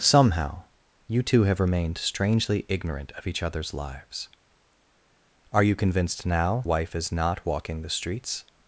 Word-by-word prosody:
Somehow, 90 - +6 0.4
you 120 +2 +1
two 125 -2 +5
have 100 -2 +2
remained 90 -3 +1
strangely 105 0 +1
ignorant 80 -8 -4
of - - -11
each - - -3
other's 80 -1 -4
lives. 70 0 -8 1.2
Are 105 - +6
you 100 0 +5
convinced 95 -3 0
now 90 +8 +1
wife 80 -4 -1
is 85 +1 -3
not 85 +1 -1
walking 80 -1 -4
the 80 - -10
streets?" - - -3
90 Hz, 145 wpm, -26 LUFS, 80-100 Hz, 1.2 s, Somehow